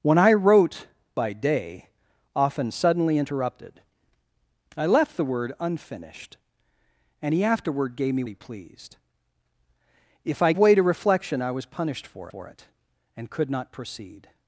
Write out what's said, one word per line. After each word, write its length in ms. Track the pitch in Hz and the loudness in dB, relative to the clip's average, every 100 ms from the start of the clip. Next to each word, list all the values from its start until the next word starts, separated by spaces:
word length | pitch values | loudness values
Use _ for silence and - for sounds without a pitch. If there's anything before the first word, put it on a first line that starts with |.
When 160 | 151 160 | 4 6
I 160 | 202 | 6
wrote 540 | 214 190 208 175 - - _ _ | 6 6 6 6 -2 -20 _ _
by 200 | - 113 | -4 -4
day, 560 | 104 139 143 85 87 _ _ _ _ _ | -2 -2 -2 -4 -14 _ _ _ _ _
often 360 | 135 139 - 120 | 0 0 0 -6
suddenly 460 | - 175 170 165 151 | 0 0 2 0 0
interrupted, 640 | 139 139 123 _ 90 _ _ _ _ _ _ _ _ _ _ - | -2 -4 -6 _ -20 _ _ _ _ _ _ _ _ _ _ -6
I 80 | |
left 320 | 160 214 302 - | 0 2 2 -2
the 80 | |
word 280 | 135 123 120 - | -4 -4 -6 -6
unfinished, 800 | 170 170 - 101 80 - - - _ _ _ _ _ _ _ _ | -6 -6 -10 -16 -14 -18 -20 -20 _ _ _ _ _ _ _ _
and 120 | 151 | -2
He 100 | 160 | 0
afterward 520 | 208 226 - 139 135 | 0 0 -2 -4 -4
gave 200 | 123 135 | -2 -2
me 80 | 131 120 | -2 -4
He 60 | |
pleased. 640 | 101 - 107 82 - - - _ _ _ _ _ _ _ _ _ _ _ _ | -10 -14 -14 -16 -20 -20 -20 _ _ _ _ _ _ _ _ _ _ _ _
If 180 | - 143 | -8 0
I 100 | 165 165 | 2 6
way 180 | 208 | 6
to 80 | 202 | 6
reflection 580 | 180 170 208 190 - 131 | 4 0 2 0 0 -4
I 100 | 127 | -4
was 140 | 127 | -6
punished 420 | - - 160 - - | -8 -6 -6 -6 -14
for 240 | - | -18
for 240 | 87 95 90 | -16 -14 -16
it, 180 | - _ _ _ _ _ | -20 _ _ _ _ _
and 140 | - 117 | -16 -12
could 200 | - 143 | -6 -4
not 220 | 135 127 | -4 -8
proceed. 580 | - 120 - 98 90 _ _ | -14 -16 -16 -18 -20 _ _